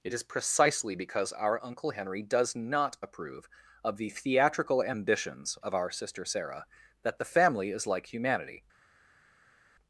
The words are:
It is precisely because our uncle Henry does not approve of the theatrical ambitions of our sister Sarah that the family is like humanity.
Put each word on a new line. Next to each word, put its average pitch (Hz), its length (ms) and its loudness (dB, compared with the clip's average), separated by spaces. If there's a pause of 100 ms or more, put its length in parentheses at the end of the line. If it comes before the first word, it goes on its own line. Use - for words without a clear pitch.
It 120 100 -4
is 120 100 -4
precisely - 720 2
because 95 360 -2
our 107 320 0
uncle 127 280 -6
Henry 98 320 -6
does 120 320 2
not 131 460 0
approve - 480 -12 (340)
of 104 140 -2
the 107 140 -4
theatrical 135 720 4
ambitions 98 800 0
of 95 120 -4
our 90 160 0
sister - 340 -8
Sarah 76 420 -6 (360)
that 113 160 -2
the 120 60 -2
family 123 460 4
is 101 160 -4
like 92 260 -2
humanity. 117 500 -2 (1300)